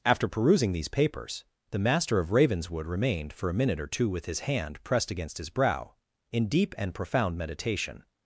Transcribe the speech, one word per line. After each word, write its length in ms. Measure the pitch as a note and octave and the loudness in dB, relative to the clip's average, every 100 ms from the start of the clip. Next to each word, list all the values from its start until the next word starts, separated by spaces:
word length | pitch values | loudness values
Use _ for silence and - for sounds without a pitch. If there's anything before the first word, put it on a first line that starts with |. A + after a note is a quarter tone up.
After 240 | A#2+ B2 G2+ | 4 4 2
perusing 440 | - B2 F#3+ A2 | 4 4 6 4
these 160 | E2+ D2 | 0 -2
papers, 580 | - D3+ - A1+ - _ _ _ | 0 0 -2 -10 -12 _ _ _
the 100 | G2 | 0
Master 380 | G#2+ D3+ - G#2 | 2 2 2 2
of 140 | E2 | 4
Ravenswood 560 | A2+ D3 F#2 D#2+ E2 D#2 | 4 4 2 -2 -6 -4
remained 440 | F2+ C3 F2 D2+ | -2 0 -2 -6
for 200 | - F2+ | -4 -2
a 80 | F#2 | 2
minute 200 | C3 E2 | 0 0
or 60 | |
two 240 | D2 - A#2 | -4 -2 0
with 160 | F2+ | 0
his 160 | - D#2+ | -4 -6
hand 420 | - C3+ D2+ D2+ | -4 -4 -4 -10
pressed 280 | - B2 - | -2 -2 0
against 260 | F2 D#2 - | -6 -8 -8
his 140 | D#2+ | -6
brow, 420 | - C3 C#2+ A#1+ _ _ _ _ | 0 0 0 -8 _ _ _ _
in 180 | A#2 A2 | -2 2
deep 240 | D3+ G3 - | 2 0 -2
and 180 | G2 | -6
profound 420 | - F#2 C3+ G2 E2+ | -4 -2 0 0 -2
meditation. 680 | D#2+ D2+ A#2 G2 - - _ _ | -6 -4 -4 -4 -6 -10 _ _